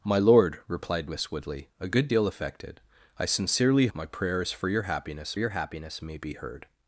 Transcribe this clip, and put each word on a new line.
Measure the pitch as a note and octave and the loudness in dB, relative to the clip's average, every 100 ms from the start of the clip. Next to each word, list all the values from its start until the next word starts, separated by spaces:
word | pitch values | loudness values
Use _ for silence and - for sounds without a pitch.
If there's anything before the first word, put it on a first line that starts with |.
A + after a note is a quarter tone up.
"My | G#2 G2+ | 2 4
Lord," | G2+ A#2+ F2+ - - | 8 8 8 -2 -8
replied | F2 - E2+ D2+ | -8 -4 -4 -4
Miss | D#2 - | -8 -6
Woodley, | D2+ D2+ C#2+ - _ | -6 -8 -10 -12 _
a | F#2 | 0
good | A2+ C#3+ | 0 2
deal | A2+ G2+ | 2 2
affected, | - C#2+ - - - _ _ _ - | -2 -8 -8 -16 -16 _ _ _ -6
"I | - | -2
sincerely | - F#2+ - B2+ C3+ B2 | -2 0 2 4 4 2
my | F2 | 0
prayers | D#2+ - F#2 F2+ F2 | -10 -4 -2 0 -4
for | - F#2 | -4 -2
your | G#2 | -2
happiness | F#2 D#2 - D2+ D2+ G2+ | -2 -4 -6 -10 -8 -4
your | A2+ | -4
happiness | F#2+ D#2+ D#2+ D#2+ - | -4 -6 -8 -10 -10
may | D#2+ D#2 | -10 -8
be | D2+ | -10
heard." | C#2+ A#1 B1 - _ | -8 -10 -12 -18 _